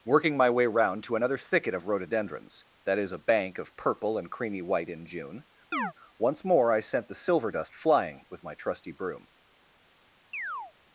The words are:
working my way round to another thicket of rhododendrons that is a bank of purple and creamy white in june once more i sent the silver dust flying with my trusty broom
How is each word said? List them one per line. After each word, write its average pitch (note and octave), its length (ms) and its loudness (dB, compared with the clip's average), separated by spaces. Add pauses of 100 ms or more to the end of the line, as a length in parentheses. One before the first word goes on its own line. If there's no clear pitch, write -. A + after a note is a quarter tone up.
working D3+ 320 4
my B2+ 140 6
way B2 160 4
round G#2+ 380 2
to A#2 120 -4
another B2+ 220 0
thicket B2+ 380 0
of F2 100 -6
rhododendrons F#2 800 -4 (200)
that G2 120 2
is G2+ 140 -2
a F2 80 -8
bank F#2+ 400 0
of - 160 -12
purple A2 420 -2
and F2+ 140 -6
creamy G2+ 320 -6
white E2+ 260 0
in E2+ 160 -10
june E2 380 -12 (760)
once C3 260 0
more C#3 280 4
i A2 80 4
sent A#2 280 -4
the G2+ 60 -10
silver B2+ 380 0
dust E2 240 -6
flying G2+ 560 2
with F2+ 100 -14
my D#2+ 140 -10
trusty - 340 -6
broom D#2 380 -8 (1700)